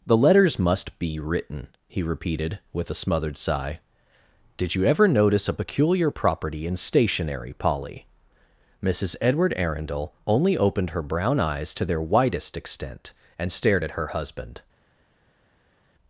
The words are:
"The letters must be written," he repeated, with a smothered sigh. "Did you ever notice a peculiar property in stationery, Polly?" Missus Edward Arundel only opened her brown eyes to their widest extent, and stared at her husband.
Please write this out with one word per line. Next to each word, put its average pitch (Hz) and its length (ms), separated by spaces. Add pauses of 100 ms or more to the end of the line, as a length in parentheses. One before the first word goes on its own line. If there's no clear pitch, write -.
"The 113 120
letters 170 400
must 90 400
be 80 220
written," 76 480 (200)
he - 140
repeated, 80 560 (160)
with 85 160
a - 80
smothered 78 400
sigh. 71 440 (760)
"Did 90 160
you 92 120
ever 165 220
notice 104 400
a 95 60
peculiar 165 560
property 78 600
in 90 100
stationery, 76 760
Polly?" 71 540 (760)
Missus 92 400
Edward 151 360
Arundel 76 580 (120)
only 160 280
opened 95 360
her 82 120
brown 90 360
eyes 76 340
to - 120
their 82 160
widest 90 580
extent, - 540 (260)
and 87 120
stared 95 340
at 76 100
her 78 160
husband. 71 540 (1500)